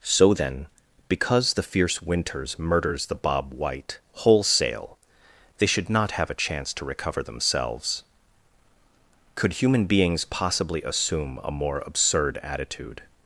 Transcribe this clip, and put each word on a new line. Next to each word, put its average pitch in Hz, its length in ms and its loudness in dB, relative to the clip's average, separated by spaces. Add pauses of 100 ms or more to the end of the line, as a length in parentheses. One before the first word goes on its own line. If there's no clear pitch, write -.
So 98 320 6
then, 69 340 -2 (400)
because 123 460 2
the 98 100 0
fierce - 380 0
winters 82 560 -4
murders 82 480 0
the - 100 -4
bob 69 380 -2
white, 69 460 -6 (120)
wholesale, - 840 2 (640)
they 104 60 6
should 95 240 0
not 107 220 2
have - 180 -2
a - 60 -6
chance - 380 -4
to - 120 -8
recover 69 360 -4
themselves! 60 800 -4 (1300)
Could 101 180 0
human 131 320 2
beings 90 400 4
possibly 85 580 -2
assume 67 600 -4
a - 80 -4
more 71 340 -4
absurd 73 580 0
attitude? 67 600 -8 (220)